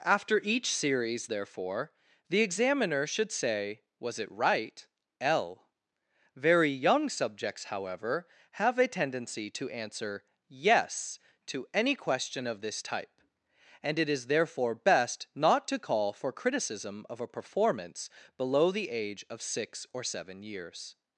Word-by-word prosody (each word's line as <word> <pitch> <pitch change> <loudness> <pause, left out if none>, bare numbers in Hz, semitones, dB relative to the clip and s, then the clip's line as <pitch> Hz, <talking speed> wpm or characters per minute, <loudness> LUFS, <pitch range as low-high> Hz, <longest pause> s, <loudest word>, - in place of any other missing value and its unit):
After 200 +3 +4
each 230 +4 +2
series, 120 -5 +1
therefore, 100 -2 -5 0.4
the 195 +6 +4
examiner 220 - +3
should 220 +7 -1
say," 105 - -1 0.2
Was 120 -1 -5
it - - -5
right?" - - +1 0.3
l - - 0 0.7
Very 160 +2 +6
young 160 - +4
subjects, 105 - -3
however, 95 - -4 0.2
have 245 +5 +2
a 250 - +7
tendency 130 - -4
to 135 - -6
answer" 105 -2 -7 0.3
yes" 165 - +3 0.3
to - - -6
any 265 +7 +4
question 130 - -2
of 115 -4 -4
this 110 0 -4
type, - - -6 0.6
and 150 +2 -2
it 160 -2 +3
is 130 -4 -1
therefore 145 -7 +2
best 120 +1 +4
not 165 - +5
to 275 - 0
call 105 - 0
for 100 - -5
criticism 105 - -3
of 120 - -11
a 120 - -5
performance - - -2 0.3
below 140 +7 +3
the 210 -1 -3
age 105 -4 -5
of - - -11
six - - -4
or - - -6
seven 95 +1 -6
years. 100 -5 -11
135 Hz, 140 wpm, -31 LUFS, -, 0.7 s, a